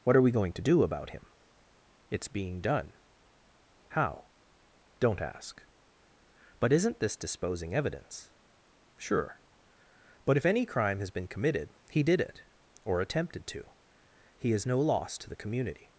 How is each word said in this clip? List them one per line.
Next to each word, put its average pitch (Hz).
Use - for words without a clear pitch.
"What 127
are 131
we 127
going 101
to -
do 151
about 78
him?" -
"It's -
being 90
done." 104
"How?" -
"Don't 104
ask." -
"But 120
isn't 190
this 104
disposing 87
evidence?" 104
"Sure. -
But 139
if 139
any 220
crime 101
has 98
been 92
committed, 95
he 151
did 170
it, -
or 90
attempted 160
to. -
He 120
is 104
no 127
loss 120
to -
the -
community." 110